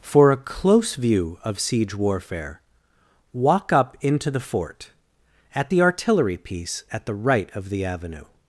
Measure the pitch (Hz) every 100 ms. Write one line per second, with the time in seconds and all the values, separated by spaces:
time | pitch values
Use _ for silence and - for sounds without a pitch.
0 | - 147 143 135 - - 185 220 226 -
1 | 120 101 82 90 113 98 - 120 104 101
2 | 101 95 - 87 76 - _ _ _ _
3 | _ _ _ 123 131 190 - 151 127 -
4 | 139 147 156 135 - 107 80 - - _
5 | _ _ _ _ _ 135 139 180 180 180
6 | - 208 110 87 - 90 85 - _ 110
7 | - 104 120 120 90 104 95 98 95 87
8 | 85 78 - _